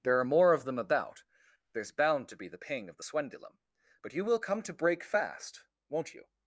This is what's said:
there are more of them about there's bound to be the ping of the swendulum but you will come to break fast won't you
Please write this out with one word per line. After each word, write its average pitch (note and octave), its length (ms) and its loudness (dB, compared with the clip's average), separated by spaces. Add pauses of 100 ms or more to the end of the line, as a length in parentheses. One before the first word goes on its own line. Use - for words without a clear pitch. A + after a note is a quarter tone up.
there B2+ 160 4
are B2+ 60 0
more E3+ 280 6
of C3 120 2
them B2+ 140 -4
about A#2 440 -2 (500)
there's G#2+ 180 -6
bound D3 380 2
to G#2+ 60 -14
be F#2+ 120 -12
the E2+ 100 -12
ping A2 340 -8
of D#2+ 80 -18
the - 60 -16
swendulum - 580 -8 (440)
but - 120 -14
you F3 120 -2
will A#3 140 2
come G#3 240 -2
to F3+ 100 -10
break E3+ 300 0
fast - 640 -4 (220)
won't D3+ 240 -6
you - 120 -20 (220)